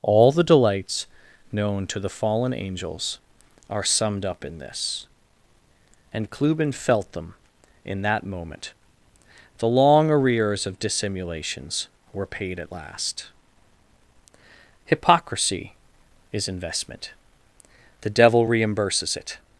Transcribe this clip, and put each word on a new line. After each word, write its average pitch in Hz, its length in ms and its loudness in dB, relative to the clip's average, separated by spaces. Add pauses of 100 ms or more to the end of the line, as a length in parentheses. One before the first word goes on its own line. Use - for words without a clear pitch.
All 110 280 8
the 165 120 2
delights 113 640 2 (460)
known 101 360 -2
to - 120 -8
the 95 100 -4
fallen 113 440 -2
angels 92 640 -8 (520)
are 104 140 -4
summed 101 420 0
up 92 180 -6
in 82 160 -12
this; - 480 -10 (1040)
and 110 160 -6
Clubin 156 420 0
felt 113 420 0
them 85 200 -10 (520)
in 98 160 -6
that 104 240 0
moment. 90 460 -10 (880)
The 113 80 0
long 143 420 6
arrears 120 560 2
of 95 140 -8
dissimulations 87 1080 -6 (260)
were 98 120 -6
paid 92 340 -8
at 87 140 -12
last. - 540 -10 (1600)
Hypocrisy - 880 0 (580)
is 104 160 -4
investment; 87 640 -8 (920)
the 110 80 -4
devil 117 380 6
reimburses 107 680 0
it. - 240 -12 (220)